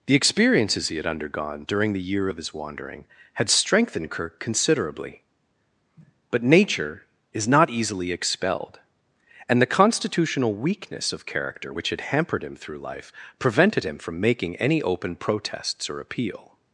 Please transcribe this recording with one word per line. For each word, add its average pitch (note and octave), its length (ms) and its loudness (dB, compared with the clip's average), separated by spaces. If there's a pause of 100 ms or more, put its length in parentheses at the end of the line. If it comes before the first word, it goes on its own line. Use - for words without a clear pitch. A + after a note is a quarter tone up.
The C#3+ 80 6
experiences C#3+ 720 2
he D#2+ 100 -4
had D2+ 80 -6
undergone D2+ 600 -6
during G#2 260 0
the F#2+ 80 -4
year F#2+ 260 -2
of E2+ 100 -4
his D#2+ 160 -10
wandering C#2+ 520 -12 (280)
had A2+ 160 -2
strengthened F3+ 600 2
Kirk - 300 -8
considerably, G2 840 -2 (1080)
but A#2+ 100 0
nature B2 640 2 (280)
is G#2+ 140 -2
not D3+ 220 6
easily G2+ 440 -2
expelled; - 680 -4 (680)
and B2 100 4
the B2+ 140 2
constitutional E3+ 800 2
weakness C3+ 600 -4
of D#2+ 120 -12
character C#2 480 -6
which E2 200 -4
had - 200 -6
hampered C#3+ 320 0
him C#2 140 -10
through D2 240 -12
life C#2 320 -12 (260)
prevented C3 460 4
him D2+ 140 -4
from E2+ 200 -8
making G2 380 0
any D3+ 260 0
open F2+ 320 -2
protests - 760 -6
or C#2+ 120 -8
appeal. - 580 -8 (140)